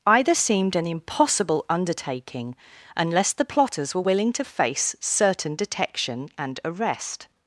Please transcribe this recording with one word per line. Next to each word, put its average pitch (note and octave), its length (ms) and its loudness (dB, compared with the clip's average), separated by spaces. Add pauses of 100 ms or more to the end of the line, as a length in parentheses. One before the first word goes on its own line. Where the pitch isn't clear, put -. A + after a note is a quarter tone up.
Either B3 280 6
seemed F#3+ 420 2
an E3+ 120 0
impossible E3 800 0
undertaking, C3+ 840 -4 (420)
unless E3+ 360 2
the - 120 0
plotters B3 480 0
were F#3 80 0
willing F#3+ 320 2
to C4 140 -4
face - 560 -2
certain F#3 560 0
detection D3+ 840 -4
and C3+ 260 -6
arrest. E3+ 640 -6 (200)